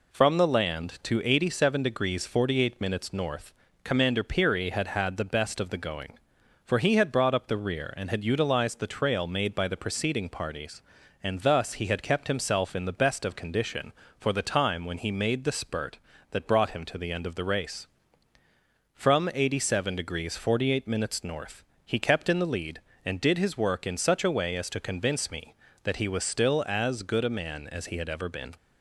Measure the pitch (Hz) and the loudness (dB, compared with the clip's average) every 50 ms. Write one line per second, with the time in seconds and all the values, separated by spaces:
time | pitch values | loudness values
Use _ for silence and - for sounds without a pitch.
0 | _ _ _ - 135 143 160 170 180 160 135 113 104 87 80 80 85 87 - - | _ _ _ 6 6 6 8 6 4 6 6 4 4 2 0 -2 -4 -6 -10 -10
1 | - - 117 110 - 120 131 151 175 175 - - 151 139 131 143 131 127 110 - | -4 0 0 0 2 2 2 4 2 0 2 2 2 2 2 2 -2 -2 -2 0
2 | 104 92 92 90 - - - 120 123 127 131 131 127 120 - _ 98 95 92 90 | -2 0 0 -2 -4 0 2 2 2 4 4 2 2 2 0 _ -2 -2 -2 -2
3 | - - - 98 92 80 73 73 - - _ _ _ _ _ _ _ - 131 127 | -4 -6 -4 -4 -4 -4 -4 -8 -12 -18 _ _ _ _ _ _ _ 0 2 4
4 | 131 127 123 113 110 - - 180 185 160 107 90 92 - 92 101 98 - - 104 | 4 4 2 0 -2 0 0 2 2 2 2 2 0 0 0 -2 -2 0 0 -2
5 | 95 95 95 95 104 98 - 110 110 107 - - 101 87 101 90 85 82 78 73 | -2 -2 -2 -4 -4 0 0 0 0 0 -2 -6 -4 -4 -4 -6 -6 -8 -8 -8
6 | 67 - - - _ _ _ _ _ _ _ _ _ - 127 117 113 196 220 214 | -10 -14 -16 -20 _ _ _ _ _ _ _ _ _ 0 2 4 4 4 4 4
7 | 208 151 123 127 131 131 127 123 - - 113 104 104 98 85 78 76 - - - | 4 4 2 4 4 4 4 2 0 0 -4 -2 0 -2 -2 -2 -4 -8 -8 -8
8 | 98 92 117 107 104 110 131 143 156 143 131 123 117 113 - - - - - - | -4 -2 -2 0 2 2 2 2 4 2 4 2 2 0 -2 -4 -6 -6 -2 0
9 | 143 143 123 95 87 85 90 98 101 104 - - 95 92 92 - - 110 - - | 0 2 2 0 0 0 0 0 0 0 0 0 0 0 -2 -4 -4 -6 -4 -2
10 | - 156 156 117 92 87 - - 82 78 76 76 76 - - - _ _ - - | -2 0 0 -2 -4 -4 -6 -6 -6 -6 -6 -10 -12 -12 -16 -20 _ _ -20 -20
11 | - - _ _ - 98 92 92 95 135 151 135 107 - - - 110 95 107 - | -20 -20 _ _ -4 -4 -4 2 4 4 4 4 2 0 -4 -6 0 0 0 0
12 | - - - - - - 135 131 - - 107 95 92 - - 92 90 92 90 - | 2 0 0 0 0 -4 -4 -2 0 0 2 2 2 0 -2 -4 -4 -4 0 2
13 | 131 139 - - - 98 - - - 82 82 110 117 - - 76 - 80 _ - | 2 2 2 0 -6 -6 -6 -6 -10 -2 -2 -2 -2 -2 -6 -8 -10 -10 _ -20
14 | - - _ _ - 110 95 98 - - - 147 143 113 87 82 87 87 87 - | -20 -20 _ _ -2 0 0 0 -2 0 0 2 2 2 0 -2 -4 -6 -6 -4
15 | - 107 98 98 104 110 127 131 131 147 - - - - - 82 71 - - - | -4 -4 -2 0 0 0 0 -2 -2 -4 -4 -4 -8 -6 -6 -6 -6 -6 -10 -16
16 | _ _ - - _ _ - 98 - - 110 110 107 - - 85 82 - - 92 | _ _ -20 -20 _ _ -6 -6 0 4 4 4 4 2 -2 -10 -10 -8 -8 -6
17 | 87 85 85 87 85 87 82 90 90 95 98 101 85 - - - - _ _ _ | -4 -4 -4 -4 -4 -6 -6 -4 -2 -2 -2 -2 -2 -6 -10 -14 -16 _ _ _
18 | _ _ _ _ _ _ _ _ _ _ _ _ _ _ _ _ _ _ _ - | _ _ _ _ _ _ _ _ _ _ _ _ _ _ _ _ _ _ _ 2
19 | - 135 139 151 175 175 - 139 139 135 139 135 - - 113 101 90 98 92 90 | 4 6 6 6 4 0 0 0 0 2 2 0 0 2 0 0 0 0 -4 -4
20 | 85 - 87 85 82 82 - - - 113 117 117 131 131 135 135 - 107 113 110 | -4 -4 -4 -4 -4 -4 -6 -4 0 0 2 2 2 2 0 0 0 -2 0 0
21 | 107 104 - - - 87 82 76 - - - - - _ _ _ _ - - 117 | 0 -2 -4 -6 -6 -6 -8 -8 -10 -12 -16 -20 -20 _ _ _ _ -4 -2 0
22 | - - 147 160 - - 175 180 180 165 131 92 80 78 80 - _ _ _ _ | 4 4 4 4 4 0 2 2 2 0 -2 -2 -2 -6 -10 -12 _ _ _ _
23 | _ 95 95 92 - 147 180 175 190 196 - - 110 98 90 - - 98 90 87 | _ -4 -4 2 2 2 2 2 0 -2 0 0 2 2 2 0 -2 -6 -4 0
24 | - - 180 - - 185 156 110 87 87 90 90 90 - - 98 - - 95 90 | 2 2 2 4 2 0 2 2 0 0 -2 -2 -4 -4 -6 -8 -6 -4 -4 0
25 | 92 127 147 139 - - 85 78 - - _ _ - - _ _ _ 101 95 - | 0 0 0 0 -4 -6 -8 -10 -12 -14 _ _ -20 -20 _ _ _ -4 -2 0
26 | 110 98 95 92 - - - - 117 131 143 156 - - 101 104 117 127 131 113 | -2 0 0 -2 -2 -2 0 2 2 2 2 0 0 -2 -2 0 0 -2 -2 -4
27 | 98 - 113 113 117 120 120 104 82 80 76 73 73 - - 87 - - 87 85 | -4 -2 0 0 0 0 -2 -4 -4 -6 -8 -8 -10 -8 -8 -8 -8 -6 -6 -4
28 | 82 80 80 78 90 87 80 73 65 65 - _ _ _ _ _ | -4 -4 -4 -4 -6 -6 -6 -8 -12 -12 -14 _ _ _ _ _